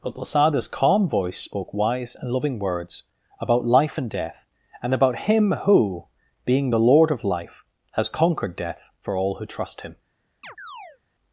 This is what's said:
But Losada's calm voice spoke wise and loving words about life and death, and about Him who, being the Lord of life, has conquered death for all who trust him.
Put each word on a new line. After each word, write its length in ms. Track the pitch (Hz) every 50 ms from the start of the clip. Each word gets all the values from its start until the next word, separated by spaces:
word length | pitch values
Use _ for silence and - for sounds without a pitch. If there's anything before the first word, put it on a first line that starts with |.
| -
But 140 | 123 -
Losada's 500 | - - - - 147 143 160 151 131 -
calm 400 | - - - 135 143 180 214 202
voice 300 | 143 - 101 92 90 92
spoke 380 | - - - - 101 92 - -
wise 400 | 101 104 113 123 127 123 117 -
and 160 | - - 123
loving 260 | 123 127 139 147 127
words 460 | 107 101 95 90 87 87 - - - _ _ _ _ _ _ _ _
about 280 | 113 - 120 123 117
life 320 | 120 120 131 151 147 -
and 120 | - 131 113
death, 380 | 104 95 82 82 - - _ _ _ _ _ _ - -
and 120 | - 127 131
about 340 | 120 135 131 120 - -
Him 240 | - 214 220 214 202 156 113 -
who, 400 | - 202 156 110 98 92 85 - _ _ _ _ _ _ _ _
being 260 | - 127 139 139 131
the 120 | 120 110
Lord 320 | 113 120 135 160 165 151
of 100 | 147 120
life, 400 | - 98 92 87 87 85 - - _ _ _ _ _ _
has 160 | _ - 107 -
conquered 480 | - - 160 180 160 - - 95 90
death 340 | - 87 85 82 - - _ _ _
for 160 | _ - 98
all 200 | 92 95 98 98
who 120 | - 110
trust 360 | - - - 98 - - -
him. 120 | - 85 82 _ _ _ _ _ _ _ _ _ - - - - - - 1077 932 784 679 554 508 _ _ _ _ _ _